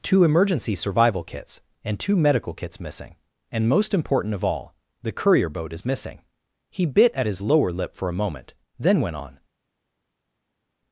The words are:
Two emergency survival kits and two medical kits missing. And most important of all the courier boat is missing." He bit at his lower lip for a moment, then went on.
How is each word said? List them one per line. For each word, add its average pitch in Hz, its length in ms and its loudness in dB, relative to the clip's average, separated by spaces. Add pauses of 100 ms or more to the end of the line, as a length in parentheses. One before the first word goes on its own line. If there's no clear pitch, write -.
Two 185 200 4
emergency 165 500 2
survival 98 500 2
kits - 380 -10 (220)
and 104 160 -4
two 202 160 0
medical 143 400 2
kits - 240 -8
missing. 76 360 -6 (360)
And 113 180 0
most 175 240 2
important 120 400 0
of 98 100 -4
all 82 320 -4 (280)
the 113 80 -4
courier 127 380 2
boat 80 240 -8
is 85 120 -10
missing." - 360 -4 (500)
He 175 160 -2
bit 214 260 4
at 127 140 -2
his 98 160 -4
lower 113 300 2
lip 87 240 -4
for 95 120 -4
a 87 120 -2
moment, 80 340 -6 (240)
then 165 240 2
went 82 160 -2
on. 69 240 -10 (1500)